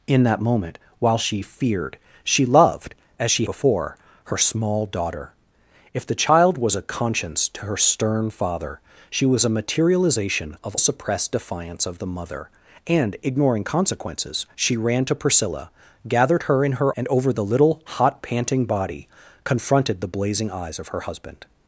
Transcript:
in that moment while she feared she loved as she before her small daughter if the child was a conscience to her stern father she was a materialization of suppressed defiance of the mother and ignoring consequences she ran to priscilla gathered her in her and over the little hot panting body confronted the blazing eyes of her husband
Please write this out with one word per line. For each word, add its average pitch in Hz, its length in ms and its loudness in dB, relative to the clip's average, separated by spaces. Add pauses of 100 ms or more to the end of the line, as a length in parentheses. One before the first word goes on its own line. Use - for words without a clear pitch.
in 131 160 6
that 110 180 2
moment 107 360 -2 (220)
while 113 180 2
she 107 240 -4
feared 95 560 -4 (260)
she - 220 2
loved 139 500 4 (240)
as 117 120 0
she 117 140 0
before 98 520 0 (280)
her - 140 -4
small 107 480 0
daughter 85 460 -6 (640)
if 131 120 -6
the - 80 -2
child 170 440 4
was 113 160 2
a 95 80 0
conscience - 680 -4
to - 120 -14
her 101 140 -6
stern 110 540 0
father 82 500 -6 (300)
she - 160 0
was 127 180 4
a 110 140 2
materialization 135 1040 0
of 101 140 -8
suppressed - 540 -2
defiance 85 540 -6
of 90 120 -8
the 101 80 -8
mother 80 440 -8 (360)
and 139 360 0
ignoring 131 420 2
consequences - 920 -4
she - 220 -2
ran 117 300 0
to - 80 -2
priscilla 85 560 0 (360)
gathered 131 380 2
her 139 200 2
in 143 80 0
her 139 240 0
and 123 120 -4
over 131 240 2
the 110 120 -2
little 143 400 2
hot - 380 0
panting 120 440 -2
body 95 420 -4 (340)
confronted 127 580 0
the 101 80 -4
blazing 101 420 -4
eyes 87 280 -8
of 82 100 -12
her 90 120 -6
husband - 460 -12 (220)